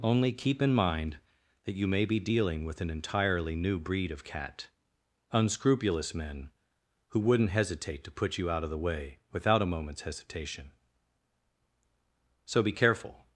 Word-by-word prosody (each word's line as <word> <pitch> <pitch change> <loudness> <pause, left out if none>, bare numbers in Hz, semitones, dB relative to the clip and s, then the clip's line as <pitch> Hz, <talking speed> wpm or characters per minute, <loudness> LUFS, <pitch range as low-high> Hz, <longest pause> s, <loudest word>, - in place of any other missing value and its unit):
Only 125 +3 +4
keep 135 +3 -1
in 135 -1 +5
mind 80 -9 +2 0.5
that 100 - -5
you 100 +1 0
may 95 +2 +3
be 110 +1 +1
dealing 105 -9 0
with 80 +3 -8
an 85 - -2
entirely 85 0 0
new 95 +4 0
breed 90 +1 -2
of 75 - -10
cat, - - -9 0.6
unscrupulous 110 - +2
men 75 -3 -8 0.6
who - - +1
wouldn't 115 -1 +4
hesitate 85 -8 -1
to - - -13
put - - -2
you 90 -2 -1
out 80 -1 -1
of 80 - -4
the 80 - -5
way 75 -5 -4
without 110 0 +4
a - - +2
moment's 80 -4 -5
hesitation. 70 - -9 1.7
So - - +3
be - - +1
careful. - - +2
95 Hz, 155 wpm, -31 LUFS, 80-110 Hz, 1.7 s, in